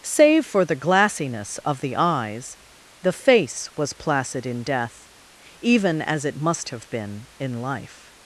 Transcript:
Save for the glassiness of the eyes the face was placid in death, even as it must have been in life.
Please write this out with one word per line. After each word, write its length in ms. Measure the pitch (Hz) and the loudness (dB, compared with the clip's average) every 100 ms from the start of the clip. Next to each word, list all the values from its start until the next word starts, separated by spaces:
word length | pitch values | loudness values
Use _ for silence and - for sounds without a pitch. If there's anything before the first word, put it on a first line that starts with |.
Save 420 | - - 302 320 | -2 6 8 6
for 200 | 269 202 | 2 0
the 100 | 175 | 2
glassiness 840 | 151 147 190 190 - 139 117 101 - | 0 4 4 4 0 -6 -6 -8 -6
of 180 | - 135 | -4 -4
the 140 | 139 | -4
eyes 600 | 120 170 147 107 110 - - - - - - | 0 0 0 -4 -8 -14 -18 -20 -20 -20 -4
the 80 | 185 | -2
face 580 | - - 240 143 - - | 2 4 4 4 -6 -10
was 180 | - 143 | -6 -6
placid 520 | - - 139 131 131 | -4 -2 0 -2 -6
in 180 | 127 120 | -6 -6
death, 460 | 120 131 120 - - - - - - - | -4 -2 -4 -10 -20 -20 -20 -20 -20 -4
even 420 | 240 240 196 160 | 2 4 2 0
as 220 | - 156 | -2 -2
it 120 | 143 | -4
must 340 | 127 156 160 - | -2 -2 -2 -8
have 200 | 117 - | -12 -8
been 380 | 120 104 101 123 - | -8 -8 -10 -16 -10
in 140 | 135 | -8
life. 600 | 120 127 135 127 - - - | -6 -6 -8 -12 -20 -20 -20